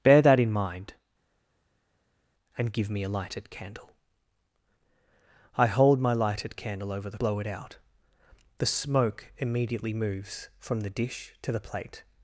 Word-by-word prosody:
Bear 140 Hz, +3 st, +11 dB
that 135 Hz, -3 st, +9 dB
in 115 Hz, -3 st, +3 dB
mind, 95 Hz, -2 st, -4 dB, 1.6 s
and 120 Hz, -2 st, -1 dB
give 105 Hz, -1 st, -2 dB
me 100 Hz, -2 st, -3 dB
a 95 Hz, -, -4 dB
lighted 100 Hz, -2 st, -6 dB
candle. -, -, -14 dB, 1.6 s
I 125 Hz, -, +6 dB
hold 135 Hz, +3 st, +6 dB
my 125 Hz, -2 st, +2 dB
lighted 110 Hz, -1 st, -2 dB
candle 100 Hz, -2 st, -6 dB
over 100 Hz, +1 st, -6 dB
the 105 Hz, -, -12 dB
blow 105 Hz, -3 st, -1 dB
it 105 Hz, -, -5 dB
out. 100 Hz, -3 st, -9 dB, 0.8 s
The -, -, 0 dB
smoke 135 Hz, -7 st, +1 dB
immediately 120 Hz, -3 st, -2 dB
moves 100 Hz, -3 st, -5 dB
from 120 Hz, -3 st, -4 dB
the 100 Hz, -1 st, -5 dB
dish 120 Hz, +5 st, -6 dB
to -, -, -4 dB
the -, -, -2 dB
plate. -, -, -10 dB
110 Hz, 145 wpm, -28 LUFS, 100-120 Hz, 1.6 s, Bear